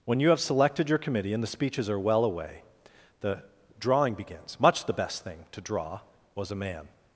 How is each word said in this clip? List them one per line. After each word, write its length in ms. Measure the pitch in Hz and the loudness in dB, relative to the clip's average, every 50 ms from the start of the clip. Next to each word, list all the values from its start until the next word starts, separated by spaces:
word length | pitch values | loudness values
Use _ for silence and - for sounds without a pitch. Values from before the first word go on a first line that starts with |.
| _ | _
When 140 | - 117 131 | 0 0 4
you 100 | 143 165 | 6 4
have 100 | 165 147 | 4 4
selected 500 | - - 139 131 135 143 - - 165 151 | 2 0 4 4 4 4 4 0 0 2
your 80 | 156 | 2
committee 360 | 151 - 156 127 107 95 98 107 | 0 2 0 -2 0 0 0 -2
and 100 | 113 113 | -2 -2
the 40 | |
speeches 420 | 107 - - 156 - - 143 110 101 | -4 -4 -4 -4 -2 -2 -2 -2 -2
are 100 | 104 98 | -2 0
well 240 | 95 107 110 113 117 | 2 4 4 4 4
away, 380 | 110 87 85 78 76 - - - - _ _ _ - _ - - _ _ _ | 2 0 -4 -8 -10 -12 -18 -20 -20 _ _ _ -20 _ -20 -20 _ _ _
the 220 | - 104 98 90 - - _ _ _ _ - - | -4 -4 -4 -4 -8 -20 _ _ _ _ -18 -4
Drawing 320 | - 123 127 143 147 127 90 | 0 2 4 4 2 0 -2
begins. 460 | 87 101 - 87 80 - - - - | -6 -10 -12 -14 -16 -14 -18 -2 4
Much 260 | 135 165 175 - - | 4 4 4 4 -4
the 80 | - - | -4 -2
best 300 | - 95 - - - - | -2 -4 -4 -6 -10 -10
thing 220 | 95 82 80 80 _ | -12 -14 -14 -18 _
to 80 | - 107 | -16 -14
draw 420 | 92 - 107 92 80 78 90 101 - - _ _ _ _ _ | -8 -4 -4 -4 -4 -6 -10 -12 -14 -20 _ _ _ _ _
was 160 | 101 98 - | -10 -8 -6
a 40 | 101 | -6
man. 320 | 98 98 95 87 78 76 - _ _ _ _ _ | -6 -6 -6 -8 -10 -12 -18 _ _ _ _ _